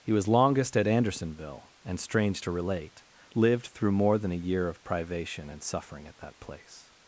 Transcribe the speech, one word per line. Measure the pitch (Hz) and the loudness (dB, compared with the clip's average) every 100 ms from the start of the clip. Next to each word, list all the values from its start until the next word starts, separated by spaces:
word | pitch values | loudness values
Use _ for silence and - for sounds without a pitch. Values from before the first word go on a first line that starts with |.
He | - | 2
was | 107 98 | 2 4
longest | 117 135 135 - | 6 6 4 2
at | 110 101 | 2 4
Andersonville, | 113 107 - 82 78 76 69 - - | 4 2 -2 -8 -8 -12 -12 -18 -18
and | - 87 | -8 -8
strange | - 113 104 92 | 0 2 2 0
to | - | -4
relate, | 87 87 92 76 - - - - | -2 -2 -4 -6 -18 -20 -20 -6
lived | 117 113 120 - | 2 4 4 -2
through | - 107 | 0 2
more | 98 101 107 | 4 4 2
than | 101 | 0
a | 87 | -2
year | 87 92 87 | 0 0 0
of | 80 | -4
privation | - 87 82 87 82 - 73 | -4 -4 -2 -6 -6 -10 -12
and | 76 | -10
suffering | - 85 - 71 76 | -6 -6 -8 -16 -16
at | - | -16
that | 76 - | -18 -16
place. | - 71 - - - _ | -16 -16 -18 -20 -20 _